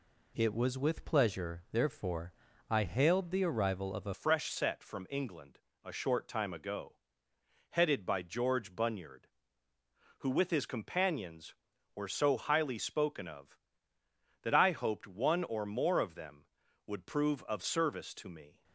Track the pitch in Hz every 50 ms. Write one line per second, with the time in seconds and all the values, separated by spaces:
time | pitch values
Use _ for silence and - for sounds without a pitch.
0 | _ _ _ _ _ _ _ - 113 110 104 113 123 131 123 131 131 156 165 -
1 | - - - 147 123 107 - 98 87 82 85 85 - _ - 113 135 147 - -
2 | - 92 87 82 85 85 _ _ - _ _ - _ _ 113 110 107 92 90 123
3 | 139 160 180 190 185 170 180 196 190 175 135 110 98 95 95 92 98 98 101 101
4 | 95 101 95 - - 156 160 151 - - - - 147 117 76 _ - - - 98
5 | 92 - 139 143 139 113 92 80 71 69 _ - _ _ _ _ _ 92 - -
6 | - 135 123 117 - - - 113 104 95 90 80 76 98 104 95 73 - _ _
7 | _ _ _ _ _ _ _ _ _ _ _ _ _ _ - 165 175 156 143 113
8 | 90 101 101 95 90 85 - 120 120 127 127 127 107 90 90 90 113 117 113 95
9 | 82 71 67 65 _ _ _ _ _ _ _ _ _ _ _ _ _ _ _ _
10 | _ _ _ _ - 135 127 156 185 - 175 147 - - - 117 101 - - 180
11 | 190 190 165 127 95 85 82 80 - - - _ _ _ _ _ _ _ _ 101
12 | 101 95 - - 147 147 135 110 - - 147 160 156 139 123 113 - - _ 151
13 | 151 151 - - 95 85 76 71 71 _ - _ _ _ _ _ _ _ _ _
14 | _ _ _ _ _ _ _ _ _ 117 127 147 180 190 160 120 123 113 107 -
15 | - 107 90 95 123 151 165 180 175 - 113 110 104 101 104 120 143 175 185 160
16 | 117 90 82 85 80 71 71 73 78 _ _ _ _ _ _ _ _ - 104 95
17 | _ - - 147 147 151 147 127 - - 107 95 - - - 165 165 151 101 92
18 | 82 - - - - 92 85 78 71 73 _ _ _ _